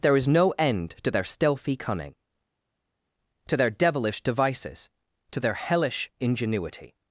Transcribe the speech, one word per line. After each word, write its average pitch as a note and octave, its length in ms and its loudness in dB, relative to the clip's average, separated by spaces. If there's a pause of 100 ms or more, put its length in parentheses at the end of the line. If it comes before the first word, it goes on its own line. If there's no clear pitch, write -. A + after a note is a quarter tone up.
"There C#3+ 160 6
is C3 100 2
no E3 300 6
end A2 460 0
to B2+ 80 0
their F#2+ 120 0
stealthy C#3+ 520 0
cunning, E2 400 -6 (1300)
to D3 100 0
their B2 140 2
devilish B2+ 500 0
devices, C3 720 -2 (400)
to - 80 -6
their A2+ 160 0
hellish - 640 -2
ingenuity! A2 800 -4 (140)